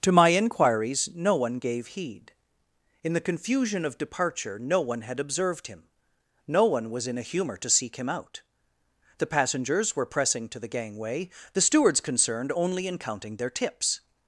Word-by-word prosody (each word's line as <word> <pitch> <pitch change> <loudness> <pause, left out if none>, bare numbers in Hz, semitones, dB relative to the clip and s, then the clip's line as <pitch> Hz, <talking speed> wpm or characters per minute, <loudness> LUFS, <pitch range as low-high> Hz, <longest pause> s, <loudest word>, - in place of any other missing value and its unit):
To 190 - +4
my 175 -1 +9
inquiries 135 - +3
no 190 +4 +2
one 120 0 -2
gave 120 +2 -5
heed. 165 - -10 0.7
In 160 0 -2
the 170 - +1
confusion 210 - -1
of 140 -6 -6
departure 160 - -3
no 155 - +1
one 120 -1 -4
had 125 +4 -8
observed 165 +5 -2
him; 80 -4 -17 0.6
no 190 +9 +5
one 115 - 0
was 120 +1 -4
in 125 -1 -4
a 120 - -9
humor 180 +7 -3
to - - -8
seek 125 -3 +5
him - - -5
out; - - -7 0.8
the - - 0
passengers 145 - +1
were - - -2
pressing 130 -5 +1
to 125 - -11
the 115 - -9
gangway, 110 - -6 0.2
the 195 - +1
stewards 300 - +6
concerned 120 +2 +2
only 185 +2 -1
in 180 -1 -4
counting 110 - -9
their 125 +1 -4
tips. - - -1
140 Hz, 175 wpm, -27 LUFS, 120-185 Hz, 0.8 s, my